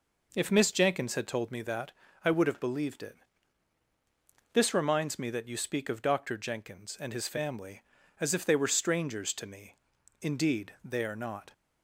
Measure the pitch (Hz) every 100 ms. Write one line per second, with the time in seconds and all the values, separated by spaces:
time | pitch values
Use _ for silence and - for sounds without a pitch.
0 | _ _ _ - 165 202 214 - 185 180
1 | 123 - 113 123 117 120 113 113 135 _
2 | - _ 165 165 160 - 127 135 147 -
3 | 104 - _ _ _ _ _ _ _ _
4 | _ _ _ _ _ 233 220 190 151 151
5 | 156 - 123 117 117 117 - 147 135 113
6 | 139 139 - 113 120 113 - 92 104 -
7 | 139 120 - 151 151 117 95 98 _ _
8 | _ _ 151 180 - 147 139 - - 170
9 | 156 107 95 - 101 98 101 _ _ _
10 | _ _ 156 139 156 117 98 - 131 120
11 | 113 107 117 101 - _ _ _